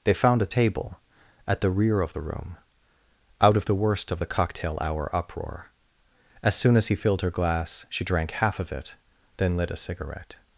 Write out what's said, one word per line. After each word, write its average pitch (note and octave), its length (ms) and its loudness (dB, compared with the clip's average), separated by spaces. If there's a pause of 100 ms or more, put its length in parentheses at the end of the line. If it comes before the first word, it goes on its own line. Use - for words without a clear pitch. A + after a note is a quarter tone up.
They G2+ 100 4
found B2 280 4
a G2 100 -2
table - 520 0 (460)
at - 140 0
the G2 100 2
rear G#2 300 2
of E2+ 140 -2
the - 80 -8
room, D#2 380 -8 (800)
out G#2+ 160 8
of G2+ 80 2
the G2+ 120 0
worst G#2 360 0
of F2+ 80 -4
the F2 80 -4
cocktail E2 540 -2
hour D#2 340 -4
uproar. - 540 -6 (760)
As G#2+ 140 2
soon A#2+ 200 6
as A2 120 4
he G#2 80 2
filled G2+ 260 0
her F#2 80 0
glass, E2 600 -2
she - 140 -6
drank E2 280 -2
half - 260 0
of F#2 140 -6
it, C2+ 240 -8 (420)
then F2+ 180 2
lit F2 140 0
a E2+ 60 -4
cigarette. - 600 -8 (220)